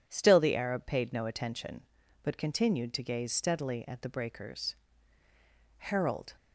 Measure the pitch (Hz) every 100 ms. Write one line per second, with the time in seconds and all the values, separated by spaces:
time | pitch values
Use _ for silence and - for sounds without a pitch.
0 | _ - 214 180 151 - 123 123 - 139
1 | 120 123 113 - 117 117 - - - _
2 | _ _ - - 151 - 233 151 120 -
3 | 123 120 120 - - 170 135 120 - 120
4 | 127 131 117 - 104 - - - _ _
5 | _ _ _ _ _ _ _ _ - 202
6 | 165 101 - - _